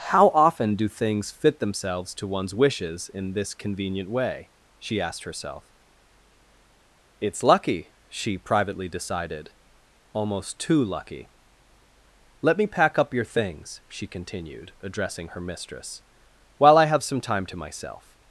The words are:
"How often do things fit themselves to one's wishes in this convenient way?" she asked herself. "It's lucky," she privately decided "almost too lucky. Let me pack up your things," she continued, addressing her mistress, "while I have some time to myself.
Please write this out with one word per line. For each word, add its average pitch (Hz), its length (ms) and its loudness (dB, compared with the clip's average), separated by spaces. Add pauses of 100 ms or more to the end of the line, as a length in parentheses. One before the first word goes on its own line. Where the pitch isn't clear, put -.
"How 180 260 8
often 151 420 4
do 104 140 0
things 107 420 -2
fit - 280 2
themselves 92 560 -4
to 104 120 -8
one's 95 280 -4
wishes 95 580 0
in 95 180 -6
this 98 220 -4
convenient 95 560 -4
way?" 110 400 -4 (300)
she 107 200 -4
asked 85 260 -6
herself. 73 460 -12 (1500)
"It's 104 220 -4
lucky," 127 500 2 (160)
she 98 300 -6
privately 95 500 -2
decided 85 600 -8 (600)
"almost 104 460 -4
too 160 260 2
lucky. 82 460 -8 (1120)
Let 165 160 4
me 214 80 2
pack 170 320 2
up 147 160 2
your 120 100 0
things," 87 640 -4
she - 200 -12
continued, 85 760 -12
addressing 95 480 -6
her 90 120 -10
mistress, 82 600 -12 (560)
"while 147 220 10
I 160 60 8
have 151 180 2
some 131 180 -2
time 98 240 -2
to 90 120 -12
myself. 76 540 -12 (200)